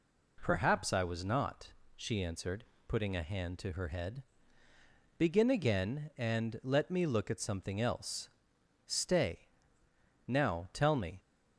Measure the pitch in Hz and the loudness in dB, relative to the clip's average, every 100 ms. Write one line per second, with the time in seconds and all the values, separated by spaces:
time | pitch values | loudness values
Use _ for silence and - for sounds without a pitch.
0 | _ _ _ - - 82 143 143 - 98 | _ _ _ -8 -2 2 2 2 0 0
1 | 90 85 92 131 101 - - - - - | 0 -2 0 0 0 -6 -20 -20 -20 -14
2 | - 107 87 82 90 101 - _ - 117 | -4 -2 -2 -4 -4 -6 -8 _ -4 -2
3 | 104 90 80 101 87 90 98 80 87 90 | 0 -2 -2 -4 -4 -4 -6 -4 -4 -4
4 | 87 131 - _ _ - - - - - | -6 -8 -16 _ _ -20 -20 -20 -20 -20
5 | _ _ 165 185 240 262 127 98 95 147 | _ _ 4 6 4 4 4 4 2 -2
6 | 151 - 117 113 113 113 131 139 - 180 | -8 -4 0 0 0 -4 2 2 2 0
7 | 170 110 - 113 - 98 104 98 117 - | 2 2 0 -4 -2 -2 -2 0 0 -2
8 | - - - _ _ _ _ _ - - | -6 -8 -10 _ _ _ _ _ -6 -4
9 | - 180 104 85 _ _ _ _ _ _ | 2 2 2 -4 _ _ _ _ _ _
10 | _ _ - 131 131 85 90 - 147 147 | _ _ -2 0 2 -2 -6 0 2 2
11 | 85 92 _ _ _ | -2 -8 _ _ _